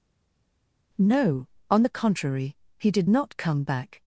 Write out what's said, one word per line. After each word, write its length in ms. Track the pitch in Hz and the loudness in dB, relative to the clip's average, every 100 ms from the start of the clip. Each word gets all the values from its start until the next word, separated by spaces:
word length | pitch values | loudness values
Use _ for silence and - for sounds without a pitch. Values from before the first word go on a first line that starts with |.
| _ _ _ _ _ _ _ _ _ - | _ _ _ _ _ _ _ _ _ 0
"No, 480 | 196 269 226 131 127 - _ | 2 2 0 -2 -8 -20 _
on 120 | 208 | 2
the 80 | 240 | 2
contrary, 680 | - 226 180 143 135 135 - _ _ | 0 -2 0 -4 -4 -8 -12 _ _
he 120 | 214 | 0
did 180 | 196 175 | 0 2
not 300 | 247 285 - | 0 0 -6
come 260 | 175 147 | -2 -2
back. 380 | 139 127 131 - _ | -2 -4 -6 -20 _